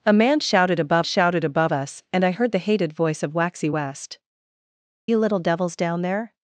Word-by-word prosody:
A 210 - +5
man 245 +8 +5
shouted 180 - +3
above 165 +1 +2
shouted 175 0 +1
above 160 +1 +1
us 140 -3 -5
and 185 0 +2
I 180 - +3
heard 240 +6 -1
the 195 - 0
hated 185 -3 -1
voice 155 -1 -2
of 170 -1 -5
Waxy 170 -2 -1
West. 150 - -6 0.9
"You 225 - +3
little 210 -3 +1
devils 170 0 -2
down 170 -1 -2
there?" 205 +5 -4
175 Hz, 195 wpm, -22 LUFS, 165-205 Hz, 0.9 s, A